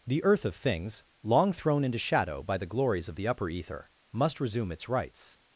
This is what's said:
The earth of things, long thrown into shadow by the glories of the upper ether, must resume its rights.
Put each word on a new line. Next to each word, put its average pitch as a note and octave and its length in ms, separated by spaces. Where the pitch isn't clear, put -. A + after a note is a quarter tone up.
The C3 160
earth G3 220
of G2 100
things, G2 480
long D3+ 320
thrown D3 300
into A#2+ 160
shadow E2 420
by G2 160
the F#2 80
glories G2+ 420
of F2 80
the G2 120
upper A2 220
ether, E2 420
must C#3 280
resume A2+ 320
its - 180
rights. - 480